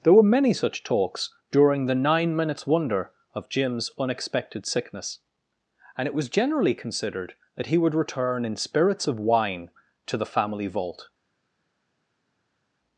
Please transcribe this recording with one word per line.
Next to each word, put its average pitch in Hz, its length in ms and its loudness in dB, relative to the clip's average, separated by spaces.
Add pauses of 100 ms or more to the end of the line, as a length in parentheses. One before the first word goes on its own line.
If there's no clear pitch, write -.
There 165 100 8
were 220 100 10
many 240 300 4
such - 300 -4
talks 98 460 -2 (220)
during 139 360 4
the 127 80 0
nine 160 420 2
minutes' 160 300 -4
wonder 135 440 0 (240)
of - 140 -8
Jim's 123 500 -2
unexpected 123 680 -6
sickness, - 520 -6 (760)
and 131 100 -4
it - 80 -6
was 143 140 -4
generally 240 460 0
considered 98 600 -8 (220)
that 120 100 -6
he 147 100 0
would 165 180 2
return 127 500 -2
in 110 120 -4
spirits 185 500 0
of 123 120 -2
wine 104 520 0 (360)
to 127 100 -4
the 107 100 -2
family 104 400 -2
vault. 90 420 -6 (1900)